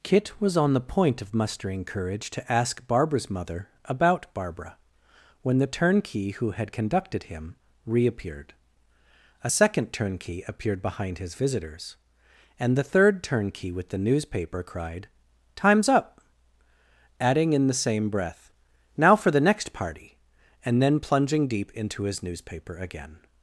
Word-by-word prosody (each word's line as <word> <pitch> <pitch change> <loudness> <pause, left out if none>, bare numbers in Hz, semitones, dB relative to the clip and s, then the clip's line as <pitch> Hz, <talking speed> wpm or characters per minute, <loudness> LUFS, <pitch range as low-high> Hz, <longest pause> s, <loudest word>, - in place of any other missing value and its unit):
Kit 195 +2 +3
was 200 -4 +1
on 145 -3 +4
the 130 - +2
point 140 - +1
of 105 0 -12
mustering 105 -4 -3
courage 100 +2 -6
to - - -8
ask 120 0 0
Barbara's 135 +1 +1
mother 90 0 -8 0.2
about 170 +6 +2
Barbara, 90 -3 -9 0.7
when 130 0 +2
the 135 - +2
turnkey 170 - +1
who 110 +2 -3
had 105 +2 -6
conducted 120 - -2
him, 80 0 -14 0.3
reappeared, 110 -11 -2 0.9
a 120 - -3
second 210 - +3
turnkey 95 -4 -6
appeared 105 -3 -4
behind 95 -2 -6
his 90 -3 -9
visitors, 95 - -4 0.6
and 125 +1 +1
the 140 - +3
third 195 +3 +5
turnkey 100 -7 -3
with 90 0 -8
the 100 - -5
newspaper 95 - -1
cried 90 +2 -10 0.5
'Time's 210 +3 +5
up!' 255 -3 +3 1.0
adding 155 +6 +3
in 135 -2 +4
the 135 - +3
same 115 -5 0
breath 100 -5 -6 0.5
'Now 175 +8 +9
for 215 -3 +2
the 145 -2 +4
next 205 +6 +2
party!' - - -9 0.5
and 120 +2 +3
then 145 +2 +5
plunging 145 +1 +2
deep 105 -5 -5
into 105 -2 -6
his 100 -3 -4
newspaper 85 -1 -11
again. 80 -4 -12
115 Hz, 145 wpm, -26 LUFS, 95-145 Hz, 1.0 s, Now